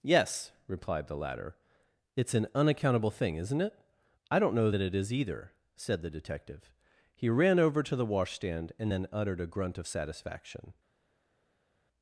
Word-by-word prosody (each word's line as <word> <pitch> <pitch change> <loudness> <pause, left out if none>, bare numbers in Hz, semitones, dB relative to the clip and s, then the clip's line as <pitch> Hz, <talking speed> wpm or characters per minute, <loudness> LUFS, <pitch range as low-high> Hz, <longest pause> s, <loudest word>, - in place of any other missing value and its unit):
"Yes," - - +4 0.2
replied - - -4
the 75 - -8
latter; 65 -4 -7 0.6
"it's 125 -1 0
an 110 -2 +3
unaccountable 135 -6 +4
thing, 110 -5 -1
isn't 100 - -1
it?" 200 +1 -2 0.5
"I - - +6
don't - - +3
know 110 -2 +5
that 105 -1 +2
it 95 0 -1
is, 100 +4 -1
either," 140 +2 -3 0.2
said - - -3
the 85 - -6
detective, 80 0 -11 0.4
he 120 - -1
ran 175 +10 +6
over 155 -2 +5
to 140 0 -2
the 125 -2 +1
washstand, 90 -4 -2
and 110 -2 -1
then 95 0 -2
uttered 100 -4 -2
a 85 - -3
grunt 90 +1 -4
of - - -8
satisfaction. - - -8
105 Hz, 165 wpm, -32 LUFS, 90-135 Hz, 0.6 s, I